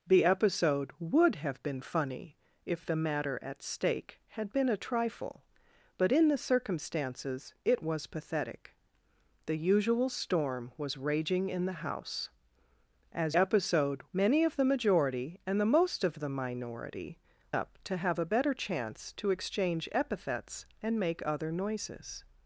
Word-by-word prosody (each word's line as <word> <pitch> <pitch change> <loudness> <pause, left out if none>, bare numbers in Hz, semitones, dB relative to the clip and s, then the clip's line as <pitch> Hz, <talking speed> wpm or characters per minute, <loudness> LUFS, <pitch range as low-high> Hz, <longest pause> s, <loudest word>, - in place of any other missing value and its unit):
The 185 -2 +8
episode 170 - +3
would 310 - +5
have 140 -4 -5
been 140 -3 -4
funny 145 +1 -3 0.3
if 170 -1 -3
the 165 - 0
matter 145 -4 -1
at 135 +1 -9
stake - - -2
had 215 -3 -6
been 270 0 +2
a 215 - +2
trifle; 235 +2 -3 0.6
but 185 0 +4
in 315 +4 +7
the 290 -3 +3
circumstances 155 - -2
it 245 - +3
was 160 -1 -3
pathetic. 150 -5 -5 0.7
The 155 0 -1
usual 210 +9 +3
storm 135 - -1
was 145 0 -4
raging 155 +7 0
in 180 -1 -1
the 185 -1 -5
House. - - -4 0.8
As 165 -1 0
episode, 175 -7 +3
many 210 - +4
of 325 -2 +1
the 270 - +4
Majority 175 - +2
and 195 +2 +1
the 210 - +3
most 315 - +4
of 165 -4 0
the 145 -1 -4
Minority 125 -3 -6 0.3
up - - -3
to 190 - -2
have 175 -1 0
a 165 - +1
better 265 - +2
chance 150 - -5
to 200 -2 0
exchange 180 -3 -1
epithets 290 - -3
and 220 0 -1
make 165 -4 -2
other 150 +1 -2
noises. 205 +5 -5
170 Hz, 145 wpm, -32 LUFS, 145-210 Hz, 0.8 s, The